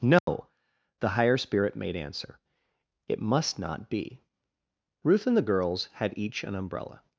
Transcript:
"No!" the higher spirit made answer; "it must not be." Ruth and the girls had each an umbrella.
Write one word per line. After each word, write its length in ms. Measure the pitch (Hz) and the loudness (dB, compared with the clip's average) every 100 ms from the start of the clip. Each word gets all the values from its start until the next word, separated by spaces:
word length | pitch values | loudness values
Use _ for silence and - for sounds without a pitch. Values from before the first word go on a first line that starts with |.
"No!" 440 | 120 175 - - - _ _ _ _ _ | 6 6 4 -6 -8 _ _ _ _ _
the 100 | 110 | 0
higher 280 | 107 120 127 | 4 4 2
spirit 400 | - 101 101 107 | 2 0 0 -2
made 180 | 95 | -6
answer; 460 | 87 73 - - - _ _ _ _ _ _ - | -6 -8 -10 -14 -18 _ _ _ _ _ _ -6
"it 140 | - | -4
must 380 | 104 139 160 - | 2 2 0 -4
not 320 | 82 80 - | -6 -8 -4
be." 320 | 110 - 127 _ _ _ _ _ _ _ _ | -6 -6 -12 _ _ _ _ _ _ _ _
Ruth 220 | 147 202 254 | 2 2 4
and 100 | 233 | 2
the 140 | 107 | 2
girls 400 | 95 90 90 - | 0 0 -2 -6
had 260 | - 104 - | -4 -4 -4
each 240 | 104 - | -6 -6
an 140 | 104 101 | -8 -6
umbrella. 460 | 95 - - - _ | -6 -8 -10 -14 _